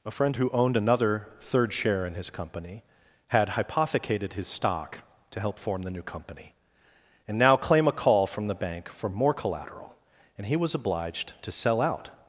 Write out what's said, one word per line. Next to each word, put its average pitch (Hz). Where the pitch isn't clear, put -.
A 110
friend 143
who 127
owned 123
another 107
third 120
share 95
in 87
his 85
company 87
had 104
hypothecated 110
his 98
stock 85
to -
help 104
form 95
the 92
new 90
company; -
and 107
now 131
claim 156
a 143
call 101
from 104
the 101
bank 87
for -
more 127
collateral, -
and 98
he 131
was 170
obliged 85
to 98
sell 117
out. 139